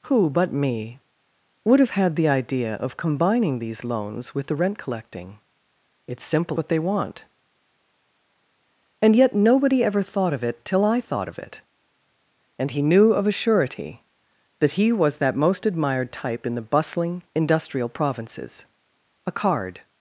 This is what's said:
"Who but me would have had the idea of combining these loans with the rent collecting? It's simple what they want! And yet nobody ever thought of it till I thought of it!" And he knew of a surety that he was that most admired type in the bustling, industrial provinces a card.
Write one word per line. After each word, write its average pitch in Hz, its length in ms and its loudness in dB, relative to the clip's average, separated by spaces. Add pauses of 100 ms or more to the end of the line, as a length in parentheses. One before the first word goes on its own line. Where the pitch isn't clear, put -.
"Who 214 260 2
but 165 220 0
me 123 480 -4 (640)
would 254 160 6
have 262 120 4
had 185 240 0
the 156 120 2
idea 123 480 0
of - 220 -6
combining 165 600 0
these 113 240 -8
loans 113 500 -6
with 139 140 -6
the 156 80 -2
rent 190 240 -2
collecting? 104 600 -10 (680)
It's - 160 -10
simple 160 360 -2
what 156 100 -6
they 165 120 0
want! 170 460 -4 (1800)
And 220 120 6
yet 254 200 6
nobody 254 500 4
ever 202 180 0
thought 185 300 -2
of 117 100 -4
it 120 220 -4
till 196 180 0
I 226 180 2
thought 101 280 -4
of 90 100 -12
it!" - 220 -16 (960)
And 135 120 -2
he 139 100 -4
knew 190 320 6
of 202 140 2
a 208 60 2
surety 151 720 -2 (580)
that 147 120 4
he 214 200 2
was 165 260 2
that 135 180 0
most 170 300 2
admired 139 440 -2
type 120 360 -6
in 120 80 -2
the 117 80 -6
bustling, 170 600 -2 (120)
industrial 151 560 0
provinces 117 720 -6 (640)
a 180 60 -4
card. 110 500 -2 (180)